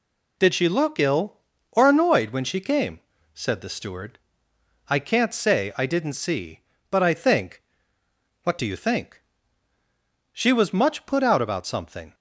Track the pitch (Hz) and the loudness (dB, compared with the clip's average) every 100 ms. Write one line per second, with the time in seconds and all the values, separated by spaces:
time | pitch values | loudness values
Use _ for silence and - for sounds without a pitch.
0 | _ _ _ _ 185 - 175 208 302 302 | _ _ _ _ 2 2 0 2 0 0
1 | 139 143 202 _ _ _ _ - 269 285 | 2 2 -2 _ _ _ _ 4 6 6
2 | 349 196 110 131 127 190 190 294 95 82 | 4 2 0 -4 -4 -6 -2 -2 -2 -8
3 | _ _ _ - - 104 95 - 104 92 | _ _ _ -8 -6 -4 -6 -10 -10 -10
4 | 104 _ _ _ _ _ _ _ _ 143 | -14 _ _ _ _ _ _ _ _ -4
5 | - 226 233 - 214 143 101 - 131 170 | 0 0 0 -2 0 0 0 -4 -2 -2
6 | 151 139 - 143 82 80 _ _ _ 190 | -4 -8 -6 -6 -6 -16 _ _ _ 0
7 | 180 160 262 160 90 - _ _ _ _ | 0 2 0 0 -2 -16 _ _ _ _
8 | _ _ _ _ - - 113 95 220 240 | _ _ _ _ -6 -4 -4 -4 -4 -4
9 | - _ _ _ _ _ _ _ _ _ | -6 _ _ _ _ _ _ _ _ _
10 | _ _ _ - 233 240 196 185 285 - | _ _ _ -2 2 2 2 2 0 0
11 | - 277 254 160 110 95 - - 85 90 | -4 0 2 2 0 -4 -4 -6 -8 -14
12 | 80 _ | -16 _